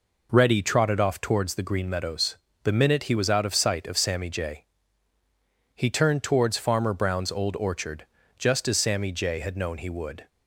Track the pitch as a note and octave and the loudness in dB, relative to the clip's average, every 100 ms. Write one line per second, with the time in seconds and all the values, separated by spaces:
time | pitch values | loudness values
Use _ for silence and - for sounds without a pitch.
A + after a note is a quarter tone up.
0 | _ _ _ A#2 B2+ A2 - B2 G#2+ G2+ | _ _ _ 6 6 4 2 2 2 2
1 | G2 - - A2 F#2 - F#2 F#2+ F#2 F2 | 0 -2 -2 0 0 -4 -2 -2 -2 -4
2 | E2+ D#2+ - - _ _ - G#2 C#3+ D3 | -4 -4 -4 -4 _ _ 0 4 4 2
3 | - A2+ G2 G#2 G#2 - A2+ E2+ - F#2+ | 2 0 2 2 2 0 0 -2 -4 -2
4 | - F2+ F2 F2 D#2 D#2 _ _ _ _ | -2 -2 -4 -4 -6 -8 _ _ _ _
5 | _ _ _ _ _ _ _ - B2+ - | _ _ _ _ _ _ _ -2 -2 2
6 | D#3 D3 - C3+ A#2 - - A2+ A2+ F#2+ | 2 2 2 2 2 0 0 0 0 0
7 | G2 F#2 F#2 G2+ G2+ F#2 G2+ F2 E2 D2+ | 0 0 -4 -2 -2 -2 -4 -4 -8 -10
8 | - _ _ _ B2 C3+ - A2 A2+ G2+ | -16 _ _ _ 0 0 0 0 0 0
9 | G2 F2 F#2 D#2+ E2 F#2 F2+ E2 F#2 E2+ | -2 -2 -2 -2 -6 -4 -4 -4 -8 -8
10 | D2+ D#2+ - _ | -8 -12 -20 _